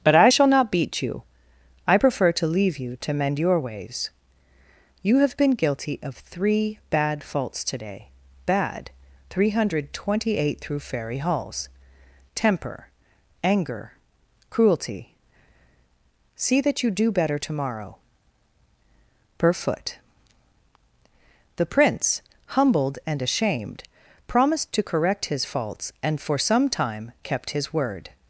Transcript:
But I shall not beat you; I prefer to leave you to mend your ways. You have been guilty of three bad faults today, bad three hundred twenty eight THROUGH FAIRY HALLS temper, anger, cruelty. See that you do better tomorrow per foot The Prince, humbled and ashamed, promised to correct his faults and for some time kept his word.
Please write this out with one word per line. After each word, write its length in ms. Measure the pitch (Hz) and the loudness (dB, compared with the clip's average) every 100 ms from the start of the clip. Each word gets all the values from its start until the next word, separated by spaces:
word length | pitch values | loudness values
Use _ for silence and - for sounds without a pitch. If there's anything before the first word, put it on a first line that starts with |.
But 120 | 156 | 6
I 140 | 156 214 | 8 8
shall 200 | 254 277 | 6 6
not 240 | 269 240 | 4 2
beat 300 | - - - | 0 -2 -4
you; 220 | 120 117 - _ _ _ _ _ | -6 -6 -12 _ _ _ _ _
I 120 | - | 2
prefer 360 | 196 262 - 180 | 4 4 4 2
to 160 | 170 160 | 2 0
leave 300 | 170 196 139 | 2 0 -2
you 200 | 123 127 | -10 -8
to 180 | - | -4
mend 240 | 143 143 143 | -2 -2 0
your 200 | 170 175 | 2 0
ways. 520 | 127 107 95 - - _ _ _ _ _ _ _ _ _ | -2 -10 -12 -10 -10 _ _ _ _ _ _ _ _ _
You 180 | 190 262 | 2 4
have 160 | 277 - | 4 4
been 180 | 285 | 2
guilty 440 | 254 151 139 - 143 | 4 0 0 -6 -6
of 140 | 143 127 | -8 -10
three 640 | - 175 202 214 214 214 _ | -16 -4 0 2 0 -6 _
bad 340 | 160 151 151 | 0 0 -2
faults 400 | - 147 127 - | -4 -4 -4 -6
today, 440 | - 127 107 101 - - - - | -8 -8 -10 -14 -18 -20 -20 -8
bad 460 | - 196 139 - - - - - - | -2 0 0 -6 -14 -20 -20 -20 -8
three 200 | 185 214 | 0 2
hundred 440 | 214 214 160 143 | 2 0 0 -4
twenty 360 | - - 214 226 | -8 -4 -2 0
eight 300 | - 147 - | 0 0 -2
THROUGH 200 | - 147 | -6 -8
FAIRY 380 | - 123 113 131 | -6 -8 -6 -4
HALLS 520 | 160 147 98 - - - - - - _ _ | -2 -2 -4 -10 -12 -16 -20 -20 -20 _ _
temper, 540 | - 220 190 120 - - _ _ _ _ _ | 0 0 0 -4 -12 -18 _ _ _ _ _
anger, 500 | 180 202 147 113 - _ _ _ _ _ _ | 0 2 0 -6 -10 _ _ _ _ _ _
cruelty. 640 | - 226 165 - 98 - _ _ _ _ _ _ _ _ _ _ _ _ - | 4 4 4 -2 -10 -12 _ _ _ _ _ _ _ _ _ _ _ _ -10
See 240 | - 262 | 0 2
that 220 | 277 277 | 2 0
you 80 | 240 | -2
do 200 | 185 226 | 0 0
better 280 | 190 160 147 | 2 0 -2
tomorrow 580 | - 151 135 110 98 - _ _ _ _ _ _ _ _ _ _ _ _ _ _ | -4 -4 -4 -6 -12 -16 _ _ _ _ _ _ _ _ _ _ _ _ _ _
per 160 | 170 | 0
foot 420 | 180 - 90 - - _ _ _ _ _ _ _ _ _ _ _ _ _ _ _ - | 2 -4 -4 -10 -16 _ _ _ _ _ _ _ _ _ _ _ _ _ _ _ -4
The 100 | 170 | 0
Prince, 540 | - 277 135 - - _ _ _ | 4 4 2 -4 -4 _ _ _
humbled 500 | - 277 175 135 139 - | 2 4 4 0 -4 -4
and 160 | 147 | -4
ashamed, 640 | 127 - 220 135 104 - - _ _ _ - | -2 -2 -2 -2 -6 -12 -18 _ _ _ 0
promised 460 | 240 277 311 - | 2 2 0 -2
to 80 | - | -4
correct 440 | - 160 170 202 - | -2 0 0 -2 -4
his 200 | 139 - | -6 -4
faults 480 | 135 110 - - _ | -4 -6 -8 -14 _
and 180 | 147 151 | -4 -4
for 160 | - 143 | -2 -2
some 320 | - 233 269 | 2 2 2
time 440 | - 127 107 113 _ | -2 -4 -4 -12 _
kept 300 | - 131 - | -6 -6 -4
his 200 | 147 143 | -6 -4
word. 380 | 160 127 95 - - | -2 -2 -6 -14 -20